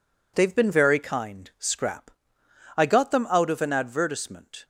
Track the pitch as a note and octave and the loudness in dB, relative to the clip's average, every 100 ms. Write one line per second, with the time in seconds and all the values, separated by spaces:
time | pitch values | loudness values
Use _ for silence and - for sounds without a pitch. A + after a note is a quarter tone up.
0 | _ _ _ - F#3 A#3+ A3+ D#3+ C#3+ C#3+ | _ _ _ -2 0 2 2 4 4 2
1 | - C3 A2 G2 F#2+ _ - - A#2 F2 | -2 -8 -8 -14 -20 _ -8 -4 -6 -6
2 | - _ _ _ _ _ - - D#3 A3 | -18 _ _ _ _ _ -10 -2 2 2
3 | C#4 C4+ A3+ F3+ E3 D#3+ D3+ C3+ B2+ C3 | 2 -2 2 0 0 -2 -2 -2 -2 -4
4 | E3 C#3 - F2+ _ - | -4 -4 -10 -16 _ -20